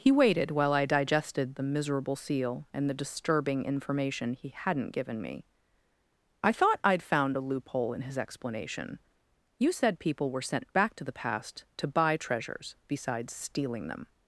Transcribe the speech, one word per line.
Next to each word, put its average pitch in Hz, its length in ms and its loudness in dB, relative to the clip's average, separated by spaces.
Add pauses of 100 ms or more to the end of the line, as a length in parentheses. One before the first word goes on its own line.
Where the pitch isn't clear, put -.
He 269 100 8
waited 220 380 6
while 147 240 4
I 143 140 4
digested 143 640 2
the 135 80 -8
miserable 139 540 -2
seal 135 580 -2
and 139 160 0
the 143 60 -2
disturbing 139 680 0
information 135 680 -2
he 135 160 -10
hadn't 147 440 -4
given 123 280 -4
me. 67 240 -10 (960)
I 208 80 6
thought 415 320 4
I'd 190 200 4
found 135 340 2
a - 20 0
loophole 131 540 -2
in - 80 -4
his 131 160 -6
explanation: - 800 -6 (600)
"You 294 120 4
said 220 280 0
people 143 320 0
were 131 100 -4
sent - 320 -6
back 190 220 4
to - 80 -12
the 131 80 -6
past - 560 -6 (100)
to - 100 -4
buy 156 300 4
treasures, - 600 -6 (120)
besides 127 480 -4
stealing 117 540 -6
them." - 180 -10 (220)